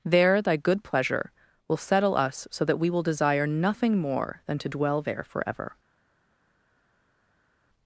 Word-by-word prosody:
There 180 +3 +6
thy 175 -6 +2
good 180 +7 +1
pleasure 130 -2 -1 0.4
will 160 - 0
settle 195 +3 +2
us 135 0 -1
so 160 - -2
that 160 -1 +1
we 165 +1 +2
will 175 0 -1
desire 145 -3 +2
nothing 200 - +1
more 140 -6 -4
than 145 - -3
to - - -6
dwell 145 +1 -1
there - - -5
forever. - - -6
160 Hz, 145 wpm, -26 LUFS, 145-185 Hz, 0.4 s, There